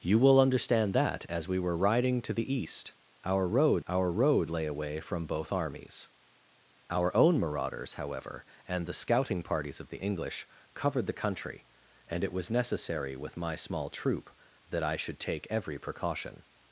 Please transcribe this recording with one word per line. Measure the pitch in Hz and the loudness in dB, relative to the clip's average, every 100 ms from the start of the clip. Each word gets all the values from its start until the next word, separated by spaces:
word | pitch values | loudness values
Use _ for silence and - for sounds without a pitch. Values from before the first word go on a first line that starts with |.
You | 90 110 | 4 6
will | 135 135 | 8 8
understand | 135 127 - 113 104 | 6 2 2 2 4
that | 117 131 78 - | 2 0 -2 -4
as | 85 90 | -4 0
we | 92 | 0
were | 90 85 | 0 2
riding | 98 117 127 127 | 4 4 2 0
to | - | 0
the | 107 113 | -2 0
east, | 135 82 - - - _ _ | -2 -2 -6 -10 -14 _ _
our | 90 95 92 | 0 2 2
road | 113 151 95 - | 4 4 2 2
our | 90 92 | 2 2
road | 90 139 120 80 | 4 4 4 2
lay | 82 78 | 0 -2
away | 73 73 78 | -2 -4 -6
from | - 85 80 | -4 -4 -2
both | 80 80 | -4 -2
armies. | 95 78 69 - - - _ _ _ _ _ _ _ - | -2 -2 -6 -12 -12 -14 _ _ _ _ _ _ _ -4
Our | 90 87 104 | 0 2 6
own | 156 160 | 6 6
marauders, | 82 73 67 58 65 | 0 0 -2 -4 -8
however, | - 73 67 - - - - - | -6 -4 -6 -8 -12 -14 -20 -4
and | 90 85 | -4 -2
the | |
scouting | - - 120 135 90 | -4 2 2 2 -2
parties | - 80 73 - | 0 -2 -2 -8
of | 76 | -10
the | - | -4
English, | 101 90 69 - - - - | -2 -2 -4 -6 -12 -20 -18
covered | - 139 135 98 | -4 -2 0 -2
the | - | -2
country, | 107 95 - 50 _ - _ - - | -2 -2 -8 -12 _ -20 _ -20 -6
and | 87 | -2
it | 92 | 0
was | 90 87 | -2 0
necessary | 117 120 104 - 80 69 67 | 0 0 -2 -2 -4 -4 -6
with | 73 | -8
my | - 82 78 | -6 -4 -4
small | - 85 71 | -4 -4 -4
troop | - 139 82 - - - _ - | -4 -2 -2 -6 -20 -20 _ -6
that | 85 | -2
I | 78 | -2
should | 78 - 76 | -2 -6 -6
take | - 80 - | -4 -4 -2
every | 110 87 71 | -4 -2 -6
precaution. | - - 87 80 - 50 - _ _ | -8 -4 -4 -4 -8 -14 -20 _ _